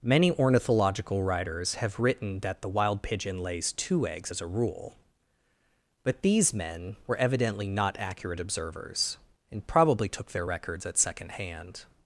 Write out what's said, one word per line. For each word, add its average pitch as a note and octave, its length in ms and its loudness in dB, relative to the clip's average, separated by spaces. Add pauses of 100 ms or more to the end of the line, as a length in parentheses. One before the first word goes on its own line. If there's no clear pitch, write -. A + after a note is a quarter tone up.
Many D3+ 280 6
ornithological A2 880 4
writers F2+ 540 -2
have G#2+ 240 -4
written A2 400 0
that G2 220 -6
the G#2 80 -6
wild G#2 340 0
pigeon G2 400 -4
lays F2 280 -4
two D#3+ 360 0
eggs E2 240 -8
as - 100 -8
a E2+ 60 -6
rule, G#2 480 -4 (1080)
but - 180 0
these G3+ 300 6
men F2 420 -6 (100)
were A#2+ 120 -2
evidently A#2+ 500 2
not G2 320 0
accurate F#2 400 -6
observers, - 800 -4 (320)
and G#2 160 -8
probably C#3+ 400 4
took - 240 -8
their F2+ 160 -4
records E2+ 400 -6
at F2 140 -2
second - 320 -2
hand. F2+ 540 -10 (200)